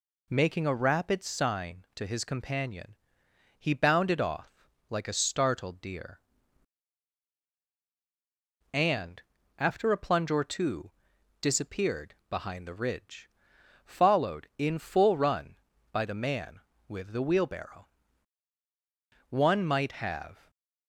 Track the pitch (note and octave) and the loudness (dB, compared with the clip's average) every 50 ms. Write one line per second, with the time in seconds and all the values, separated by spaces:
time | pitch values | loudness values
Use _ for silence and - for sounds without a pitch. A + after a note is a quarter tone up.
0 | _ _ _ _ _ _ B2 B2+ D3+ D#3+ - F3 D#3 D3 C3+ A#2 B2 C3 D3 E3 | _ _ _ _ _ _ 0 2 2 2 2 0 0 0 0 2 2 2 2 2
1 | F3 - G3 F#3 - - - - D3 B2 G#2+ F#2+ F2+ E2+ F2+ F#2 - _ _ - | 0 -2 -2 -2 -2 -10 -4 -2 0 0 0 -2 -6 -8 -10 -14 -20 _ _ -10
2 | G#2+ F#2+ A#2 A#2 - - C#3 B2+ - - C#3 C#3 C3+ B2+ G2+ - - - - _ | -6 -6 -4 -6 -4 -4 -6 -6 -4 -4 -4 -4 -4 -4 -8 -12 -14 -16 -20 _
3 | _ _ _ _ _ _ _ _ _ _ _ _ - D3+ D3 - - D3 D#3 E3+ | _ _ _ _ _ _ _ _ _ _ _ _ -2 -2 2 4 4 4 6 4
4 | F#3+ F3+ F3 D3+ A#2 E2+ D2 - - - _ _ _ _ _ _ _ _ A2 G#2+ | 4 2 0 0 0 -2 -2 -6 -10 -18 _ _ _ _ _ _ _ _ -6 -4
5 | G2+ - G2+ - - - - - C3+ C3 B2 - - F#2 F2 F2+ - F#2+ F#2 E2 | -4 -4 -2 -2 -2 -2 2 2 2 2 2 -2 -6 -10 -10 -10 -10 -10 -10 -10
6 | - - - _ _ _ _ _ _ _ _ _ _ _ _ _ _ _ _ _ | -12 -14 -18 _ _ _ _ _ _ _ _ _ _ _ _ _ _ _ _ _
7 | _ _ _ _ _ _ _ _ _ _ _ _ _ _ _ _ _ _ _ _ | _ _ _ _ _ _ _ _ _ _ _ _ _ _ _ _ _ _ _ _
8 | _ _ _ _ _ _ _ _ _ _ _ _ _ _ - C#3 D#3 E3+ C#3+ A2 | _ _ _ _ _ _ _ _ _ _ _ _ _ _ -2 0 0 2 0 -2
9 | F2+ E2+ F2+ - _ _ _ _ _ _ _ - C#3 D#3 - - - A3+ G#3 G3 | -4 -8 -14 -20 _ _ _ _ _ _ _ -2 -2 -2 0 0 0 0 0 0
10 | - - F3+ E3+ E3 D3+ D#3 D3 C#3+ - - - F#3 D3 G2 D2 - - _ _ | 2 2 2 2 2 2 0 0 0 -2 -4 -2 -2 -2 -2 -4 -10 -14 _ _
11 | _ _ _ _ _ _ _ _ - C#3+ C3+ - D3 _ - - G3+ E3 - D2+ | _ _ _ _ _ _ _ _ -2 0 0 0 -4 _ -4 -2 -2 -2 -2 -4
12 | D2+ - - _ _ _ G#2+ F#2 - G2+ F#2 F2+ F2+ E2+ F2 F#2+ A#2 B2+ G2+ - | -10 -14 -20 _ _ _ -6 -6 -4 -6 -8 -8 -10 -12 -6 -4 -2 -2 -4 -4
13 | _ - - - - _ _ _ _ _ _ _ _ _ _ _ _ - - - | _ -16 -20 -20 -20 _ _ _ _ _ _ _ _ _ _ _ _ -20 4 6
14 | F3+ G3 G#3+ F#3 B2+ G2 D#2 D2+ - _ _ - C#3+ D3+ D#3+ D#3+ - - - F#3+ | 6 8 8 6 2 -2 -4 -8 -12 _ _ -2 -2 -2 -2 -4 -8 2 6 6
15 | F#3+ A3 F#3+ C#3+ C#3 C#3+ B2+ E2 D2 - - _ _ _ _ _ _ _ - A2 | 6 8 6 4 2 2 2 0 -6 -12 -20 _ _ _ _ _ _ _ -4 -4
16 | A2 G2+ G2+ G#2 A#2 C#3 C#3 A2+ F2 - D#2 - _ _ _ _ _ - G#2 F#2+ | -2 -2 -4 -4 -2 -2 -4 -4 -6 -10 -16 -20 _ _ _ _ _ -10 -10 -10
17 | F#2 G2+ G#2+ A#2+ C3 D3 F3 F#3+ F3+ C3+ F#2 E2+ E2 - - - - _ _ _ | -10 -6 -4 -2 0 2 2 2 2 0 -4 -10 -10 -12 -16 -20 -20 _ _ _
18 | _ _ _ _ _ _ _ _ _ _ _ _ _ _ _ _ _ _ _ _ | _ _ _ _ _ _ _ _ _ _ _ _ _ _ _ _ _ _ _ _
19 | _ _ _ _ _ _ B2 C3 C#3+ D#3+ F#3+ G#3 F#3+ D#3 C#3 C#3 C#3 C3 - - | _ _ _ _ _ _ 0 4 4 4 4 2 2 2 2 0 0 -2 -4 -6
20 | A#2 F#2+ D#2+ D2 C#2+ D#2+ F#2 - - _ _ _ _ _ _ _ _ | -6 -4 -4 -6 -10 -14 -18 -20 -20 _ _ _ _ _ _ _ _